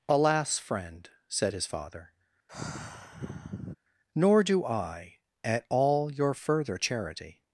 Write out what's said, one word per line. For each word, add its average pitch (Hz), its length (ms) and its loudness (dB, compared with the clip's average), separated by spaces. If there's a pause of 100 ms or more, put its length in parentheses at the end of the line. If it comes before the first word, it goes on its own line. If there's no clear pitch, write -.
"Alas, 151 500 4
friend," 90 520 -8 (180)
said 98 260 0
his 95 160 -6
father, 80 460 -10 (2000)
"nor 202 280 6
do 190 220 2
I 87 540 -4 (240)
at 117 260 0
all 143 420 4
your 143 240 0
further 151 440 -2
charity. 82 640 -6 (100)